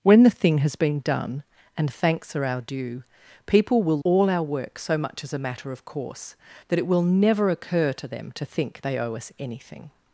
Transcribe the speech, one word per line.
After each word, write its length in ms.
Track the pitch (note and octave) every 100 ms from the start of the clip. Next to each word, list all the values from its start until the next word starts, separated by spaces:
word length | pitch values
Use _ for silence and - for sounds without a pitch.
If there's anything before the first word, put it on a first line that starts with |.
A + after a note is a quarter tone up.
"When 200 | G3 G#3+
the 120 | B3
thing 240 | - F3+ D3+
has 160 | C#3+
been 260 | - D3+ D3
done, 420 | C#3+ C3 - C3+ - _ _ -
and 160 | D3+
thanks 420 | - E3 D#3+ -
are 80 | D3+
our 180 | C3+ B2+
due, 420 | A#2 C3+ B2 B2 - _ _ -
people 380 | - G3+ G#3 A#3+
will 180 | E3+ D3+
all 260 | F3+ F#3 G3
our 140 | F3+
work 340 | D3+ C#3+ - -
so 200 | - D#3
much 260 | D3 -
as 100 | C#3
a 60 | C#3
matter 320 | C3+ B2 C#3
of 140 | B2+
course 500 | - D3+ B2+ - - - - - _
that 120 | E3+
it 80 | C#3
will 160 | F3
never 460 | F3 F#3 G#3 G#3 G3+
occur 440 | E3+ - F3 D3+
to 160 | C3 C3+
them 240 | B2 -
to 120 | -
think 380 | C#3 - C3+ -
they 160 | C#3 B2+
owe 160 | A#2+
us 180 | A2+ - -
anything. 540 | C3+ A#2 - - D3+ _ _